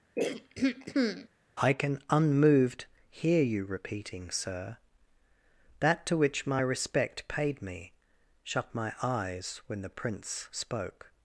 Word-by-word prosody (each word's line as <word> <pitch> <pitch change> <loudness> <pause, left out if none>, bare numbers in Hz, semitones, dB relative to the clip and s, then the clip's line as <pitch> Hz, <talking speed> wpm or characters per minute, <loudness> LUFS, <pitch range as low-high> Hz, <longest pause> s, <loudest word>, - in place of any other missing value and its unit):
"I 125 +2 +7
can 140 0 -2
unmoved 145 -4 +6 0.2
hear 165 0 +3
you 110 -7 0
repeating, 95 -2 -8
sir, 95 +6 -4 1.0
that 165 +4 +4
to 175 - +2
which 145 -2 +2
my 135 -1 +1
respect 130 -1 0
paid 145 -4 -2
me 90 -8 -11 0.5
shut - - -3
my 110 -1 -3
eyes 95 -7 -3
when 105 -4 -6
the 95 - -9
prince - - -6
spoke. - - -6
125 Hz, 110 wpm, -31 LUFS, 100-145 Hz, 1.0 s, I